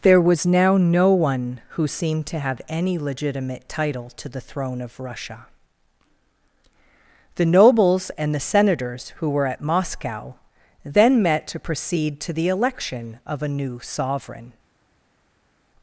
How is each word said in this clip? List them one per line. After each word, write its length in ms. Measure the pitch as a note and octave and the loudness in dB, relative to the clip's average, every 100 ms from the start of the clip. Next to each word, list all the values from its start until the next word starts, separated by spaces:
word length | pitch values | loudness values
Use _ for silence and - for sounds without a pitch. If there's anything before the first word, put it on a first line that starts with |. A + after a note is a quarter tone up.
There 180 | F#3+ F#3 | 8 6
was 260 | F3 F3 F3+ | 6 2 2
now 300 | F3+ F#3+ G3 | 4 4 4
no 340 | F3 F3 F#3+ | 4 4 4
one 500 | F#3+ D3 C3 B2 B2 - | 4 2 0 -4 -8 -10
who 160 | - D3+ | -4 -4
seemed 380 | - D#3+ D#3 D3+ | -2 -4 -2 -4
to 120 | D#3+ | -6
have 220 | C#3 B2+ - | -4 -6 -6
any 300 | E3 F#3 F3 | -4 -2 -2
legitimate 720 | D3 C3 D3 C3+ C3 B2+ - | -4 -4 -4 -4 -6 -8 -10
title 400 | - D3+ B2+ A#2+ - | -4 -4 -4 -12 -14
to 100 | C#3 | -10
the 140 | B2+ | -10
throne 400 | - C#3+ C3 B2+ | -10 -8 -6 -6
of 180 | B2 - | -10 -12
Russia. 460 | C3 A#2 - A2+ A#2 _ _ _ _ _ _ _ _ _ _ _ _ _ _ _ _ _ _ | -12 -12 -12 -16 -18 _ _ _ _ _ _ _ _ _ _ _ _ _ _ _ _ _ _
The 100 | - | -2
nobles 640 | E3+ F3+ A3+ A#3 F#3 F#3 - - | 4 8 8 8 4 2 -2 -4
and 160 | D3+ | -2
the 60 | D3+ | -2
senators 760 | - G3+ G#3 D3 B2 A#2+ - - | 0 2 4 0 -4 -8 -14 -6
who 120 | D#3 | -2
were 160 | C#3+ | 0
at 160 | C#3 - | -2 -4
Moscow 760 | D3 F3 F3+ - C3 G#2+ B2 - _ _ _ _ | -2 -2 -2 -8 -8 -8 -12 -20 _ _ _ _
then 380 | C#3+ D3 A#3 C4 | 0 4 6 6
met 260 | F#3 D3+ - | 4 0 -2
to 120 | D#3+ | -10
proceed 600 | - D3+ - F3 D3+ D3 | -6 -6 -2 -2 -2 -4
to 120 | - | -6
the 140 | D#3 E3+ | -2 0
election 720 | F#3 B3 C4 - B2 A#2 A2+ - | 0 -2 -2 -10 -8 -10 -14 -10
of 160 | D3 | -6
a 40 | D3 | -4
new 320 | C#3+ C3+ A#2+ | -4 -4 -6
sovereign. 680 | - - C3 C#3 - A2+ A#2 - _ _ _ _ _ _ _ _ _ _ _ _ | -10 -6 -4 -4 -6 -16 -18 -20 _ _ _ _ _ _ _ _ _ _ _ _